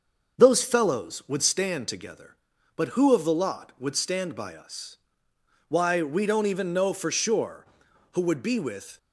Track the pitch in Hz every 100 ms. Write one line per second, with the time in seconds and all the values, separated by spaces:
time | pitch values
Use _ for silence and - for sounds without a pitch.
0 | _ _ _ - 254 240 - 240 208 123
1 | 85 - - 143 - - 190 160 107 95
2 | 92 82 - _ _ _ _ - 151 226
3 | 277 233 156 160 185 113 - _ 131 139
4 | - 185 180 123 98 82 - - - -
5 | _ _ _ _ _ _ _ 160 175 175
6 | 151 160 208 214 208 185 185 180 196 185
7 | 165 - 214 208 107 82 - _ _ _
8 | _ - 175 147 202 247 135 98 - -
9 | _